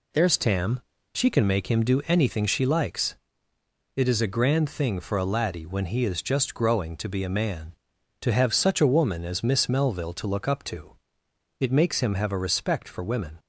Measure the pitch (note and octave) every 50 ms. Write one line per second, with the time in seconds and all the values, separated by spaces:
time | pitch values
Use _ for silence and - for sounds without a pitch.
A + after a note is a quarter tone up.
0 | _ _ _ D3 E3+ F3+ - - - A2+ G2 F2+ F2 G2+ B2 B2 _ _ _ _
1 | _ _ _ - - B3+ - C#3 G#2+ G2 G2 G2 - - A#2 A2+ A2+ A#2+ B2+ C#3
2 | - - E3+ F3+ D3 A2+ - A2 G#2 G#2 - - C3+ B2+ D3+ E3+ C#3 G2 - -
3 | - - - _ _ _ _ _ _ _ _ _ _ _ _ _ _ _ _ -
4 | C3 B2 B2 G#2+ A#2 G2 G2 A#2 A#2+ C3+ D3+ D#3+ D#3 C#3+ - - D3 B2 G2+ F2+
5 | - - G#2+ G2 F#2 F#2+ G2+ A#2 A#2 G2 - E2 D#2+ E2 F#2 G2 G2 E2+ G#2 B2+
6 | B2 G#2 F2+ - - - C3 C#3+ C#3+ - - - A#2 A2+ A#2 G#2 E2 E2 E2 -
7 | - G2+ G2 G2 F#2+ F#2 F#2+ G#2 A2 A2 F2+ D#2+ D#2+ D#2+ - _ _ _ _ _
8 | _ _ _ _ - B2 G#2 B2 C3 A#2 - - - F#3+ F#3+ - D#3+ B2+ C3 D#3+
9 | D#3 A2 F2 E2 E2+ F2 F2+ - - A#2 C3+ - - - B2 C3+ C#3+ C3 G2 F2+
10 | E2+ E2 E2+ - - G2+ G2 G2+ - C#3+ C#3 - - - F2+ E2 - - - _
11 | _ _ _ _ _ _ _ _ _ _ _ _ C#3 A#2+ B2+ C#3+ E3+ - - -
12 | C3 G#2+ G2+ F#2+ G#2 G2+ G2+ F#2 F#2 F2+ - - - - E3 - - - - -
13 | F2+ F#2+ B2 A#2+ F2+ D2+ D#2 - _